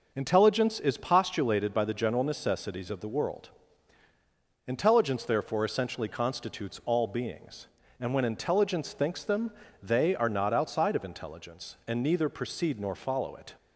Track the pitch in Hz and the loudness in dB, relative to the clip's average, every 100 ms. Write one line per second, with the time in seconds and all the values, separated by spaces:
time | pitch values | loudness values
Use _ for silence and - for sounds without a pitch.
0 | _ 139 131 185 208 208 220 - 143 - | _ -8 4 8 8 6 0 2 -2 -2
1 | - 180 190 - 123 104 101 101 107 104 | 4 4 4 0 2 2 2 0 0 0
2 | 113 120 139 147 117 92 - 92 92 95 | 2 2 0 0 0 0 -2 -6 -6 -8
3 | 107 131 113 - - - _ _ _ _ | -4 -2 -2 -4 -16 -20 _ _ _ _
4 | _ _ _ _ _ _ - 127 208 233 | _ _ _ _ _ _ -8 2 4 6
5 | 147 127 - 110 - 110 107 - 123 - | 4 -2 0 0 0 -2 0 -2 -4 -4
6 | 110 - 120 131 113 - 98 - - 120 | -6 -2 -2 -2 -10 -8 -10 -8 -2 0
7 | 113 110 123 78 - - - _ _ _ | 0 -2 -6 -8 -16 -20 -20 _ _ _
8 | 123 135 123 107 - 190 196 175 - - | -2 0 0 -2 0 2 2 0 -6 -2
9 | 151 180 - 208 226 - - - 95 117 | -2 -2 -2 -2 -2 -8 -20 -18 0 2
10 | 165 190 117 101 101 117 156 - 180 160 | 2 2 0 2 2 2 0 0 0 0
11 | 92 - 78 82 85 85 - - - 117 | -4 -10 -10 -12 -16 -16 -18 -14 -4 -2
12 | 135 170 156 - 123 - 170 117 101 92 | 0 2 0 -2 -8 -2 -2 -2 -4 -4
13 | - 135 82 - - - _ | -4 -2 -4 -8 -16 -20 _